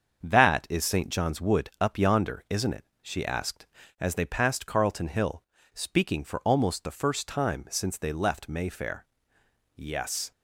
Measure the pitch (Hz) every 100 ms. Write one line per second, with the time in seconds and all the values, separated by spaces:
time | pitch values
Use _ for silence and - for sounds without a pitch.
0 | _ _ 85 110 123 73 - 82 - 95
1 | - - 82 78 90 95 - _ 107 -
2 | 95 107 95 - _ 104 117 - _ _
3 | - 92 - 62 - - - - - _
4 | 90 87 87 - 123 131 - 110 104 -
5 | 82 95 98 - _ _ _ - - 175
6 | - 78 73 - - 139 101 - - -
7 | 143 139 - - 135 69 69 - 95 -
8 | 78 76 101 - - 80 92 - 57 50
9 | _ _ _ _ _ _ _ - 76 73
10 | 64 - - _